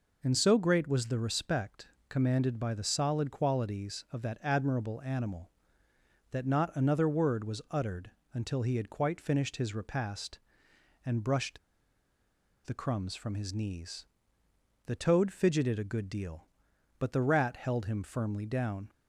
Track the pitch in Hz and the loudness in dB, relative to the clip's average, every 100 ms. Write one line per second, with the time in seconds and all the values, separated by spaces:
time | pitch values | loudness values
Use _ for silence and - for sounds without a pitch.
0 | _ _ 131 127 190 226 170 175 139 135 | _ _ 0 4 6 6 6 2 4 0
1 | 117 120 113 - - 151 98 - - _ | 2 -2 -2 -4 -2 -2 -2 -12 -20 _
2 | _ 139 127 131 131 113 117 107 104 - | _ 2 4 4 2 0 -4 -2 -2 0
3 | 143 151 143 - 143 135 110 101 101 - | 0 0 -2 0 0 2 0 -4 -6 -10
4 | - 127 117 110 147 139 139 127 110 110 | -10 -6 -6 -6 0 2 2 0 -2 -6
5 | 131 131 113 87 87 _ _ _ _ _ | -4 -2 -2 -6 -12 _ _ _ _ _
6 | _ _ _ 131 131 139 170 - 135 151 | _ _ _ -4 0 2 2 2 2 4
7 | 160 151 160 113 107 110 - 156 117 90 | 4 4 2 0 -2 -8 -4 -2 -2 -6
8 | 95 _ _ 127 113 135 120 120 107 - | -10 _ _ -6 -2 -2 0 0 -4 -2
9 | 147 175 - 139 135 - 117 107 - 139 | -2 -2 0 0 0 -2 -4 -4 -6 -4
10 | 110 98 - - _ _ _ _ _ _ | -4 -6 -12 -14 _ _ _ _ _ _
11 | 131 120 107 135 - - _ _ _ _ | -2 -2 2 0 -2 -10 _ _ _ _
12 | _ _ _ _ _ _ - 120 - 110 | _ _ _ _ _ _ -10 -6 -2 -2
13 | 92 - 117 101 101 104 107 87 85 - | -4 -6 -6 -4 -4 -4 -4 -6 -10 -14
14 | - _ _ _ _ _ _ _ - 120 | -16 _ _ _ _ _ _ _ -8 -2
15 | - 175 196 - 185 151 127 107 101 117 | 4 6 4 4 4 4 2 0 -2 -4
16 | 98 104 92 78 - _ _ _ _ _ | -4 -6 -6 -8 -16 _ _ _ _ _
17 | 131 135 127 156 123 - 127 120 110 107 | -2 2 4 4 2 -2 -2 -2 0 -4
18 | 95 127 110 104 107 127 120 98 107 _ | -4 -4 -2 -2 -2 -2 -2 -4 -10 _